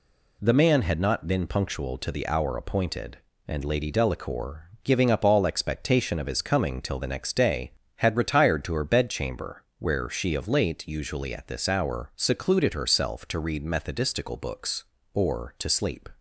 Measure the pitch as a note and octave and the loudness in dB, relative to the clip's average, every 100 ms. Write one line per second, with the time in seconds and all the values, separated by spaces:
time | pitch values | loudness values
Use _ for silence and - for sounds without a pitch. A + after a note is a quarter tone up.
0 | _ _ _ _ G#2 B2+ E3 C#3+ E2+ D#2+ | _ _ _ _ 4 6 6 6 4 2
1 | G2 A2 E2 F#2 E2 G2+ G2 - C2+ C2 | 2 0 0 0 2 0 0 -2 -4 -4
2 | - C#2 - D#2+ C#2+ A#1+ - G2 F2+ - | -4 -4 0 0 0 -2 -2 -2 -2 -4
3 | G#1+ - _ _ - D2 C#2+ D2+ D2+ F2+ | -10 -14 _ _ -6 -4 -2 -2 0 2
4 | A2+ E2+ - A#1+ B1 D2+ - - - B2+ | 2 0 -4 -6 -6 -10 -16 -10 0 4
5 | B2+ A2 G#2 G#2 F2+ - - C2+ - B2+ | 4 4 6 6 4 0 -4 -6 2 2
6 | - E2 C2+ C2 - C#3+ E2 B1+ - C2+ | 2 -4 -2 -4 0 0 0 -4 -6 -6
7 | C2 C2+ - - A#2+ C2 B1 - _ _ | -4 -6 -4 0 2 0 -6 -14 _ _
8 | A2+ G#2+ A#2 C#3+ C#3 D#2 - D#2+ D2+ A#2+ | 2 2 2 4 4 2 0 -2 2 2
9 | A#2+ - C#2 B1+ - - _ _ E2+ C#2+ | 2 -4 -6 -6 -10 -12 _ _ -2 0
10 | A#1+ - F#2 C#2+ D#2+ C#3+ F#2+ D#2 - D2+ | -2 -2 -2 -2 0 2 2 -2 -6 -6
11 | C#2+ C#2+ C#2 A1 - A#1+ - F#2+ D2 A#1+ | -4 -4 -4 -8 -8 -4 0 0 0 -2
12 | A#1 - - B2 - F#3+ C#3+ D2+ B1 - | -8 -4 -2 0 2 4 2 0 0 0
13 | B1 A1 - E2+ D#2+ D2+ D#2 D#2+ - C#2+ | 0 -4 -6 -4 -2 -2 -2 -2 -2 -4
14 | B2+ - D2 A#1+ B1+ - - - _ _ | -2 -4 -6 -6 -6 -8 -8 -8 _ _
15 | _ G#2 F2 A#1 A#1 _ - - G2 C2 | _ 0 0 0 -6 _ -4 -2 -2 -4
16 | - - | -14 -20